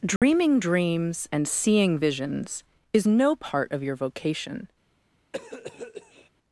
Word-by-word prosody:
Dreaming 275 - +3
dreams 170 -3 -1
and 150 0 -1
seeing 195 -4 +2
visions 140 -2 -4 0.3
is 215 -1 +3
no 260 +8 +4
part 140 - -4
of 145 -1 -4
your 135 0 -5
vocation." 155 - -6
170 Hz, 100 wpm, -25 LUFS, 150-220 Hz, 0.3 s, no